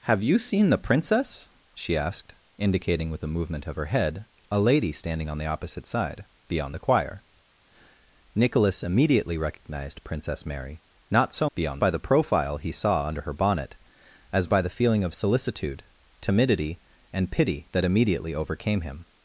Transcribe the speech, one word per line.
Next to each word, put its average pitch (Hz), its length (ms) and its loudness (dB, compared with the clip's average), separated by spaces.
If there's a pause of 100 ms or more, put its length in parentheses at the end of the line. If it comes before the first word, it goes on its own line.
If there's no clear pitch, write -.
"Have 104 180 2
you 160 160 4
seen 202 320 4
the 95 80 4
princess?" - 720 0 (240)
she - 200 -2
asked, - 400 -4 (220)
indicating 90 540 0
with 78 100 -6
a 78 60 -6
movement 80 400 -4
of 76 80 -6
her 76 100 -4
head 92 400 -2 (240)
a 104 100 0
lady 117 320 2
standing 80 380 -4
on 76 80 -6
the 76 80 -6
opposite 78 400 -6
side, - 400 -6 (220)
beyond 73 280 -4
the 80 60 -8
choir. 95 420 0 (1120)
Nicholas 110 480 2
immediately 101 560 2
recognized 73 680 -6
Princess 78 400 -6
Mary 71 360 -8 (280)
not 120 240 2
so 101 200 -2
beyond 71 280 -2
by 101 100 4
the 82 80 0
profile 80 600 2
he 80 140 -4
saw 82 360 0
under 76 140 -4
her 76 120 -6
bonnet 92 440 0 (540)
as 95 140 2
by 95 160 4
the 90 80 -2
feeling 113 340 2
of 85 100 -4
solicitude, 101 680 -2 (400)
timidity, 98 560 2 (340)
and 95 200 -2
pity 92 400 0
that 90 120 2
immediately 90 520 2
overcame 82 460 -2
him. 78 240 -10 (180)